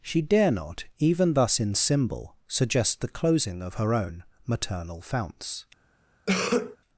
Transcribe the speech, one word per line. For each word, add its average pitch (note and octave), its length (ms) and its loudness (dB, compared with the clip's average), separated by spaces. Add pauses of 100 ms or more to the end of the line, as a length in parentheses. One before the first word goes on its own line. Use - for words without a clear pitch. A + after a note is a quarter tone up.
She - 200 0
dare G3+ 300 4
not, E2 340 -4 (120)
even E3+ 380 4
thus B2+ 240 4
in G#2 160 0
symbol, A2 600 0 (120)
suggest - 540 0
the A#2+ 60 -4
closing C#3 540 0
of F2+ 140 -8
her A2 200 0
own F2+ 300 -4 (220)
maternal F2 560 -4
founts. - 640 -8 (1300)